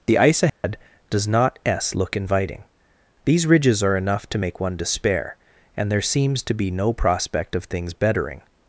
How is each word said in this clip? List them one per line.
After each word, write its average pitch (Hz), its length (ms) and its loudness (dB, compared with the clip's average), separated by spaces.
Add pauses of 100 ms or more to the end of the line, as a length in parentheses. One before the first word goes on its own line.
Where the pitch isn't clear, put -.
The 110 100 4
ice 143 240 4
ahead - 360 -2 (320)
does 104 180 -2
not 113 380 0
S - 280 -2
look 95 220 -2
inviting. 98 480 -2 (640)
These 165 200 2
ridges 139 380 4
are 98 140 2
enough 98 320 -2
to 110 100 -2
make 92 220 -4
one 92 160 -2
despair, 87 600 -4 (400)
and 104 160 -2
there 104 100 2
seems 139 420 0
to 113 100 -2
be 104 160 -2
no 98 240 0
prospect - 600 -2
of 87 100 -2
things 87 280 -6
bettering. 82 500 -2 (260)